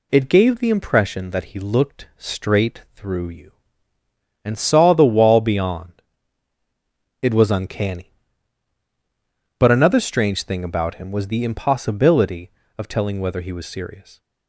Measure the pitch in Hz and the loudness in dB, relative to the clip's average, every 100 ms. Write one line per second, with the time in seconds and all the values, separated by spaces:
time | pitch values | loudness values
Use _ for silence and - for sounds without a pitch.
0 | _ 139 131 180 240 233 233 214 - 120 | _ 0 4 4 4 2 -2 -2 0 0
1 | 98 95 92 92 - 98 101 113 143 - | 0 -6 -6 -6 -6 -10 -2 0 0 -6
2 | - _ - - - 104 113 - _ _ | -20 _ -14 -8 0 2 0 -6 _ _
3 | 101 90 87 85 82 _ _ _ _ _ | -8 -6 -6 -12 -20 _ _ _ _ _
4 | _ _ _ _ 104 110 - 156 175 165 | _ _ _ _ -12 -8 2 4 6 6
5 | 139 110 110 113 110 101 92 85 85 _ | 4 6 6 6 2 -2 -4 -6 -12 _
6 | _ _ _ _ _ _ _ _ _ _ | _ _ _ _ _ _ _ _ _ _
7 | _ _ 127 113 104 98 95 - 101 87 | _ _ -2 2 2 0 -4 -6 -8 -8
8 | - _ _ _ _ _ _ _ _ _ | -14 _ _ _ _ _ _ _ _ _
9 | _ _ _ _ _ _ 120 120 160 254 | _ _ _ _ _ _ 2 4 4 2
10 | - - 104 98 - 92 87 85 82 - | -2 -2 -2 -4 -6 -8 -6 -4 -6 -8
11 | 92 101 101 113 117 113 - 135 - 104 | -8 -8 -6 -6 -6 -4 -4 -2 -4 0
12 | 139 160 98 87 90 _ _ - 104 113 | 2 2 0 -4 -14 _ _ -14 -8 -4
13 | 104 98 92 90 90 87 - 95 90 95 | -4 -4 -6 -6 -8 -10 -10 -12 -12 -14
14 | _ _ _ _ | _ _ _ _